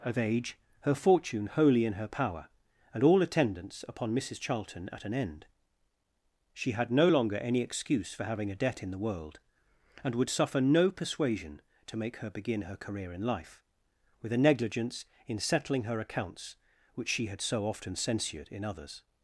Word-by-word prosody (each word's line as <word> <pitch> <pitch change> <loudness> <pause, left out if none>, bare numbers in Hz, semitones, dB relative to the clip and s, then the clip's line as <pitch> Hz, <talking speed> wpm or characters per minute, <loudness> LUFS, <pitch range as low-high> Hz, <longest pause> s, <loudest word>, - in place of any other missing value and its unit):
Of 120 -1 -3
age, 120 +1 0 0.2
her 145 -1 +2
fortune 140 - +4
wholly 125 0 +5
in 110 - -1
her 110 +2 -6
power, - - -4 0.4
and - - -2
all 180 +6 +9
attendance 115 - 0
upon 115 -3 -4
Missus 135 0 -3
Charlton 105 -7 -5
at - - -12
an 105 - -4
end, 105 - -4 1.1
she - - -2
had 120 0 -2
no 150 +7 +7
longer 115 - +5
any 120 +3 +1
excuse - - -2
for - - -6
having 105 -2 -3
a 95 - -7
debt 130 +2 -1
in 95 - -7
the 95 - -7
world, 95 -8 -6 0.6
and 130 -4 -2
would 130 +1 +2
suffer 150 -3 +2
no 160 +8 +6
persuasion 110 - -3 0.2
to 110 - -9
make 110 +2 -5
her 110 - -8
begin 105 0 -4
her 100 - -10
career 95 -3 -9
in 90 - -9
life, 110 -8 -4 0.6
with 115 - -8
a 120 - +1
negligence 120 -4 +3 0.2
in 110 - -4
settling 140 - +1
her 115 0 -3
accounts 110 - -7 0.4
which - - -5
she 115 - +1
had 100 0 -9
so 110 -4 0
often 95 -3 -6
censured 110 +5 -2
in 100 0 -10
others. 85 -9 -9
115 Hz, 180 wpm, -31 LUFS, 100-130 Hz, 1.1 s, all